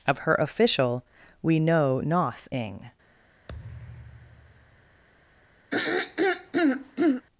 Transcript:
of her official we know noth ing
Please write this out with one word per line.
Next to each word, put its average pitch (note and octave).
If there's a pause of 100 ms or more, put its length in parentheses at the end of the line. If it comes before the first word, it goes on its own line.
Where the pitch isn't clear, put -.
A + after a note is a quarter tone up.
of C#3
her D#3+
official C3+ (380)
we E3
know D#3
noth D#3
ing A2+ (4000)